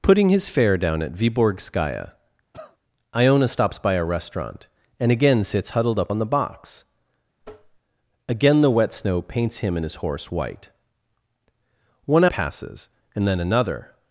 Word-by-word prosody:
Putting 195 0 +6
his 195 0 +2
fare 110 -8 +3
down 80 -3 -2
at 80 - -7
Vyborgskaya, 110 -1 -2 1.0
Iona 130 +2 +5
stops 125 - -1
by 100 -3 0
a 90 -2 0
restaurant, 85 0 -6 0.3
and 120 - +1
again 125 -2 +4
sits 100 0 -3
huddled 115 -2 0
up 90 +3 -2
on 105 - -2
the 110 - -2
box... 145 +5 -4 1.4
Again 145 +6 +4
the 145 -2 +6
wet 115 -3 +2
snow 90 -4 -3
paints 115 +6 -4
him 95 -6 -2
and 80 - -4
his - - -10
horse - - -6
white. - - -7 1.3
One 165 +5 +5
passes, 180 - -3 0.3
and 100 -1 0
then 95 -3 0
another... 115 +8 -2
115 Hz, 145 wpm, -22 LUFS, 95-130 Hz, 1.4 s, Putting